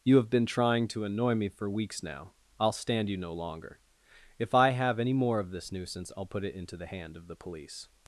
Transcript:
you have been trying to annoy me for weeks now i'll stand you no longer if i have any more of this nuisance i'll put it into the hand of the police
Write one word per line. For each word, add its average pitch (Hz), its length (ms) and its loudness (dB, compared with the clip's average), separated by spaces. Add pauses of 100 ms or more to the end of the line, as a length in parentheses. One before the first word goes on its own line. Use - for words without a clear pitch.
you 131 120 8
have 120 140 6
been 117 180 4
trying 117 420 2
to 107 140 -6
annoy 113 320 0
me 107 120 0
for 101 220 -6
weeks 104 320 -4
now 73 320 -10 (260)
i'll 110 120 4
stand 110 360 -2
you 101 100 -2
no 87 160 -6
longer 82 460 -8 (600)
if - 160 -2
i 131 160 8
have 127 280 0
any 123 140 2
more 123 260 2
of 90 120 -4
this 90 200 -10
nuisance 92 460 -10
i'll 98 80 -6
put 98 180 -6
it 98 120 -6
into 92 200 -10
the 85 120 -10
hand 82 320 -12
of 85 100 -18
the 85 80 -12
police 80 540 -14 (180)